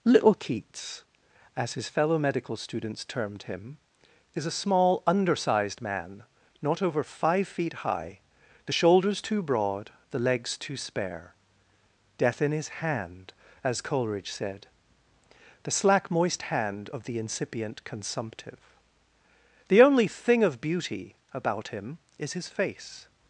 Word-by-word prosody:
"Little 225 -2 +9
Keats," 125 - -7 0.5
as - - -2
his - - -6
fellow 155 +2 +2
medical 135 -6 -1
students 110 -1 -7
termed 100 -1 -6
him, 110 +11 -11 0.6
is 165 -2 -4
a 165 - -2
small, 185 -2 +4
undersized 155 - +2
man, 100 0 -6 0.4
not 150 +4 0
over 160 -6 0
five 170 +10 +1
feet 170 -3 -5
high - - -4 0.4
the - - -6
shoulders 185 +3 +5
too 215 -2 -2
broad, 105 - -1 0.2
the 135 - -2
legs 125 -1 0
too 140 -3 -8
spare 90 -7 -7 0.8
"death 120 +2 +2
in 145 0 +2
his 155 -1 -3
hand," 95 - -5 0.3
as 125 -3 0
Coleridge 110 - -3
said, 100 0 -7 1.0
the - - -1
slack 195 -2 +4
moist 170 0 +2
hand 100 -1 -3
of 135 -7 -10
the 120 -3 -5
incipient 110 0 -5
consumptive. 110 +1 -9 1.0
The 205 +6 +11
only 255 -6 +8
"thing 240 +5 +3
of 150 - +2
beauty" 150 - -4 0.2
about - - -3
him 120 - -10 0.2
is 150 0 -6
his 180 -2 -7
face. - - -5
135 Hz, 135 wpm, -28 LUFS, 105-175 Hz, 1.0 s, The